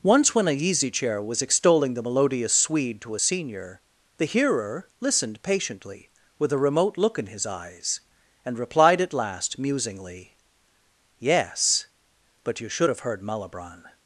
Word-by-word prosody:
Once 235 +10 +6
when 225 -6 +2
a - - +3
Easy 145 -1 +1
Chair 105 -4 -2
was 115 +5 -2
extolling 145 -1 +4
the 120 - -6
melodious 125 -1 0
Swede 130 -9 +3
to 110 - -12
a 105 - -6
senior, 135 - -2 0.4
the 160 - 0
hearer 240 - -1
listened 240 - 0
patiently, 185 - -5 0.3
with 150 -1 -1
a - - +2
remote 160 +9 +1
look 215 +3 0
in - - -5
his 105 0 -5
eyes, 90 -3 -5 0.5
and 125 -1 -6
replied 160 +8 +5
at 185 - -2
last, 100 0 -4
musingly, 100 -10 -6 0.8
"Yes, - - +2 0.6
but - - -5
you - - -10
should - - +1
have - - -3
heard 95 - -7
Malibran." 90 -5 -10
130 Hz, 155 wpm, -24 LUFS, 105-165 Hz, 0.8 s, Once